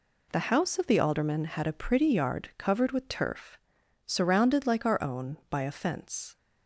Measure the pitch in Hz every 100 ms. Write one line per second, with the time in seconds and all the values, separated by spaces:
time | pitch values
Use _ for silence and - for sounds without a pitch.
0 | _ _ _ 175 - 254 359 - 359 196
1 | 151 147 151 156 156 - 156 - - 240
2 | 311 214 127 - - - - 202 254 262
3 | - - - - - - _ _ _ _
4 | - - 180 190 247 285 262 226 226 214
5 | - 127 131 156 _ 143 135 - 170 -
6 | - - - - _ _